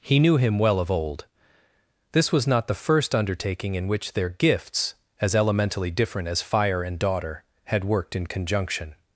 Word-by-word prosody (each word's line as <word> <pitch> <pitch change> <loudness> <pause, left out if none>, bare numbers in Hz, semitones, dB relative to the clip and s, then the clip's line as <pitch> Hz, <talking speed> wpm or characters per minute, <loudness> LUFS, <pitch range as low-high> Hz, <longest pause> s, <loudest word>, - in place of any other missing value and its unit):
He 140 0 +4
knew 160 +1 +6
him 115 -6 +2
well 105 -3 +4
of 90 +1 -2
old. 80 -5 -3 0.9
This 160 0 +3
was 150 -7 +3
not 120 -4 +2
the - - 0
first 155 -4 +2
undertaking 95 -1 -2
in 90 +1 -4
which 105 -1 -3
their 90 - -1
gifts, 90 - +1 0.3
as 105 0 +1
elementally 105 -4 +1
different 100 -1 -2
as 85 0 0
fire 100 -5 +1
and 90 -1 -7
daughter, 90 -5 -3 0.2
had 105 -3 -1
worked 105 -2 -2
in 90 -2 -4
conjunction. 90 -4 -3
100 Hz, 175 wpm, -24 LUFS, 90-110 Hz, 0.9 s, knew